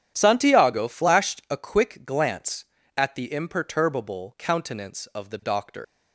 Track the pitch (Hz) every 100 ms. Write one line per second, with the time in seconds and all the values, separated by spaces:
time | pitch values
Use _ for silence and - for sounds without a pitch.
0 | _ - 202 247 285 262 131 110 117 -
1 | 170 180 - - _ 143 - 202 247 -
2 | 135 139 143 110 - - - _ _ -
3 | 135 - 123 147 170 185 156 - 160 139
4 | 107 92 95 _ - 170 - 113 98 -
5 | - 107 101 107 113 104 - - 110 _
6 | _